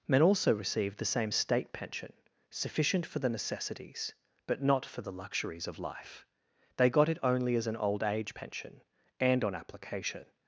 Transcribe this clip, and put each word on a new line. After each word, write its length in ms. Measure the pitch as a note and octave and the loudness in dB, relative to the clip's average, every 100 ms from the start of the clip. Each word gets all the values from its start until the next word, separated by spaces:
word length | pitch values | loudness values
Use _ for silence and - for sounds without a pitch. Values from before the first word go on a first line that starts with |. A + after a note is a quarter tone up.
| - | 4
Men 140 | C3+ | 6
also 320 | E3+ G3+ - | 6 6 4
received 440 | G#2+ G2 A#2 G2+ G2 | 2 0 0 -2 -2
the 60 | |
same 260 | A#2 B2 A2 | -2 0 0
State 420 | - - B2 - | -2 0 0 0
pension, 400 | - - - - _ _ _ _ | -10 -8 -8 -10 _ _ _ _
sufficient 560 | - C3 - D3+ F#3 D#3+ | -8 -4 0 2 0 -2
for 120 | C#3+ | -2
the 120 | B2+ | -2
necessities 840 | A2+ - G2+ - - F2+ - - - _ _ - | -2 -4 -6 -6 -8 -10 -10 -10 -12 _ _ -4
but 100 | A#2 | 0
not 240 | C3+ C3+ | 2 2
for 160 | - - | 0 -8
the 120 | G#2 | -8
luxuries 560 | F#2 G2 - G2+ E2 F#2+ | -8 -6 -6 -6 -6 -8
of 100 | E2+ | -6
life. 480 | E2 - - - - _ _ _ _ - | -6 -8 -14 -18 -20 _ _ _ _ 4
They 140 | B2+ | 6
got 180 | C#3+ D3 | 6 4
it 120 | D#3+ | 4
only 320 | B2+ B2+ B2 | 2 2 2
as 140 | A#2+ A2+ | 2 0
an 80 | A2+ | 0
old 260 | G#2 G2+ | 0 2
age 320 | G#2+ A2 G#2+ | 0 0 -4
pension, 480 | - - - - - _ _ _ _ | -10 -10 -10 -12 -16 _ _ _ _
and 240 | B2+ B2+ | 4 4
on 100 | A2 | 2
application. 720 | F2+ - - - G2+ - F#2 - _ | -2 -10 -14 -8 -6 -6 -8 -14 _